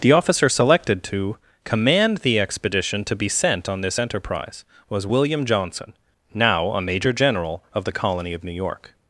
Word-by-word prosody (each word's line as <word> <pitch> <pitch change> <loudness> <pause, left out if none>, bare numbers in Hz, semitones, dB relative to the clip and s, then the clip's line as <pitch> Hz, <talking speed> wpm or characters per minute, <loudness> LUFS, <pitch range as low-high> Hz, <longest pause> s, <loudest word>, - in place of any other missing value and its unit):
The 130 +4 +7
officer 170 -3 +4
selected 120 - +3
to 100 +2 -5 0.3
Command 180 - +3
the 120 -7 +2
expedition 105 +1 -1
to 115 - -3
be 100 0 -2
sent 95 -2 +1
on 95 -1 -4
this 95 +4 -1
enterprise 110 -6 -5 0.2
was 100 -1 -4
William 140 +5 +1
Johnson, 100 -7 -2 0.4
now 115 0 +3
a 100 - -2
major 95 +7 0
general 90 -12 0
of - - -4
the - - -4
colony 90 -2 -3
of 85 - -10
New 90 - -9
York. 95 +2 -8
105 Hz, 170 wpm, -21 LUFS, 95-130 Hz, 0.4 s, The